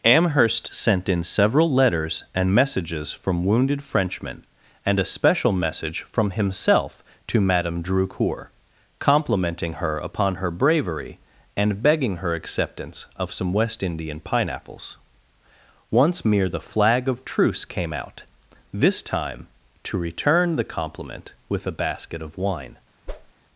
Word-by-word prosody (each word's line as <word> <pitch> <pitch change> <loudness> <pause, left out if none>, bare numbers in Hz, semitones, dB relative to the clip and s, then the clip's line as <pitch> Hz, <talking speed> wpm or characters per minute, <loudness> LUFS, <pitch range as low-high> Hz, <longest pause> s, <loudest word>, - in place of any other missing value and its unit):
Amherst 120 -4 +5
sent 95 -5 +3
in 90 -3 +1
several 110 - +4
letters 85 -12 +2
and 95 +1 +1
messages 85 - +1
from 90 -2 -2
wounded 130 +8 +2
Frenchmen, 100 -10 -3 0.4
and 100 0 +2
a 95 - +2
special - - +3
message 80 -3 -2
from 105 -4 -1
himself 95 -1 +1 0.2
to 115 - +2
Madame 90 -3 +1
Drucour, 95 +1 -1 0.5
complimenting 90 - +1
her 75 -1 -3
upon 100 +3 -1
her 95 0 -3
bravery, 130 - 0 0.4
and 105 +1 0
begging 145 - +3
her 85 -1 -2
acceptance 85 - -4
of - - -5
some 90 -1 -2
West 110 0 0
Indian 80 -4 -5
pineapples. - - -4 0.9
Once 145 +9 +3
mere 100 -3 +3
the 85 -3 -5
flag 115 - +2
of 130 0 -2
truce - - +2
came 85 -3 -5
out, 75 - -8 0.5
this - - +3
time - - -5 0.3
to - - -2
return 150 - +2
the - - 0
compliment 80 -1 -8
with - - -4
a - - -1
basket 80 -1 -4
of 80 +3 -12
wine. 90 -10 -4
95 Hz, 130 wpm, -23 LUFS, 85-120 Hz, 0.9 s, Amherst